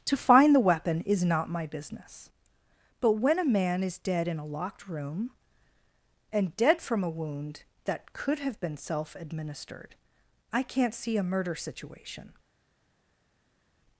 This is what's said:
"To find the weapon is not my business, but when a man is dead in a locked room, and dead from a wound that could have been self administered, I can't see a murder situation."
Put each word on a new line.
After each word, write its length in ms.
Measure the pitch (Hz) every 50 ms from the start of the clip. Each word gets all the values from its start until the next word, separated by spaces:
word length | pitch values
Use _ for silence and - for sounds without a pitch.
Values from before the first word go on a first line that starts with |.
| _
"To 120 | - 285
find 380 | - - - 240 262 285 302 285
the 40 | 277
weapon 440 | 214 185 170 160 - 175 160 160 -
is 180 | - 208 180 180
not 260 | 175 170 160 - -
my 160 | 170 170 160
business, 640 | 151 - 139 151 - - - - - - - - - _ _ _ _ _ _ _ _ _ _ _ _ _ _
but 140 | - 226 214
when 240 | 214 220 269 320
a 80 | 359 349
man 380 | 294 214 196 185 180 180 185 190
is 140 | 185 -
dead 300 | - _ 190 180 170 165
in 120 | 170 165 156
a 60 | 151
locked 420 | 151 147 147 175 202 - - -
room, 440 | 190 170 151 143 139 151 180 226 262 _ _ _ _ _ _ _ _ _ _ _ _ _ _ _ _ _ _ _ _
and 240 | - 208 196 170 -
dead 260 | - 226 277 339 349
from 220 | - - 240 208 185
a 60 | 170
wound 540 | 160 160 160 151 143 143 147 151 147 - - _ _ _ _
that 280 | - 165 - - - _
could 260 | - - 269 302 285
have 200 | 285 277 208 -
been 180 | - 160 151
self 380 | 143 - - 165 151 156 - -
administered, 800 | - 165 147 160 156 156 151 147 - - - - - - - - _ _ _ _ _ _ _ _ _ _ _ -
I 100 | 240 262
can't 300 | - - 262 254 226 233
see 240 | - - 233 220
a 60 | 208 190
murder 320 | 175 190 190 180 175 160
situation." 800 | - - 151 139 - - - - - - - - - - 53 - _ _ _ _ _ _ _ _ _ _ _ _ _ _ _ _ _ _ _ _ _ _ _ _ _ _ _ _ _ _ _ _